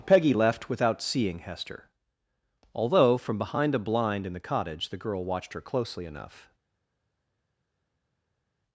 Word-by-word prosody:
Peggy 180 -8 +7
left 115 0 +2
without 120 -3 +1
seeing 100 -11 -1
Hester, - - -11 0.8
although 120 +2 +5
from 115 -3 -5
behind 145 +7 0
a - - +2
blind 105 -2 -1
in 95 - -7
the 90 - -9
cottage, 85 -3 -4
the 100 - -9
girl 95 -2 -5
watched 90 0 -5
her - - -9
closely 115 -8 -4
enough. 75 -3 -15
110 Hz, 130 wpm, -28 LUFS, 95-120 Hz, 0.8 s, Peggy